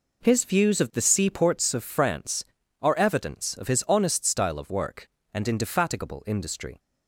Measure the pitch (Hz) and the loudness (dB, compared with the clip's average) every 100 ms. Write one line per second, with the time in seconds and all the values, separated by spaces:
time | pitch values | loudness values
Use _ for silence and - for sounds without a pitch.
0 | _ _ 226 247 - 190 208 202 131 120 | _ _ 2 2 2 4 4 2 0 0
1 | - - 196 - 170 - - 123 - - | 2 2 2 2 0 2 -2 -2 -4 0
2 | 131 78 - - - _ _ _ 139 151 | 0 -2 -6 -8 -8 _ _ _ 0 2
3 | 208 156 78 69 - - 90 127 - 202 | 2 2 -4 -8 -8 -6 -2 -2 2 2
4 | 185 - - - 95 73 71 98 82 - | 2 0 -2 0 -2 -2 -4 -4 -4 -8
5 | - _ _ 104 107 113 110 - 170 - | -20 _ _ -4 -2 -2 -2 -2 -2 -4
6 | - 71 - 107 80 - 65 60 _ _ | -6 -10 -4 -4 -4 -10 -12 -14 _ _